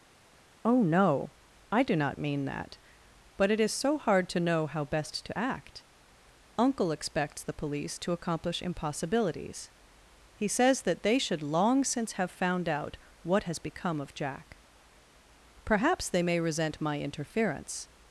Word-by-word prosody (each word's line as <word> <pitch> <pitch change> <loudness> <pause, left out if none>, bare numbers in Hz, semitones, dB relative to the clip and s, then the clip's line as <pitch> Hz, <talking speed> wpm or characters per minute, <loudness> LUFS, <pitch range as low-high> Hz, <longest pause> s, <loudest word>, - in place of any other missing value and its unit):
"Oh, 240 +2 +6
no, 190 +2 +4 0.4
I - - +5
do 270 - +1
not 145 -4 0
mean 145 -1 -2
that. - - -7 0.6
But 195 +1 +4
it 220 +1 +3
is 215 - +4
so 285 +2 +2
hard 190 - +3
to 180 - 0
know 165 -2 +2
how 150 -1 -4
best 155 +1 -3
to - - -7
act. - - -4 0.7
Uncle 225 - +3
expects 150 0 -3
the 150 - -6
police 145 -1 -5
to 175 - -3
accomplish 170 0 -3
impossibilities. 175 +5 -3 0.6
He 210 -2 -2
says 255 +4 +5
that 175 -4 -1
they 220 +6 +5
should 180 - -1
long 205 - +4
since 240 -5 0
have 180 -2 -2
found 180 -2 -1
out 150 -2 -3 0.3
what 195 +5 +2
has 165 -3 -4
become 155 +1 -5
of 140 - -10
Jack. - - -8 1.1
Perhaps 285 - +3
they 180 -2 +2
may 170 -1 +2
resent 160 -2 -1
my 150 -1 -2
interference." 150 +10 -3
175 Hz, 150 wpm, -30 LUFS, 155-215 Hz, 1.1 s, Oh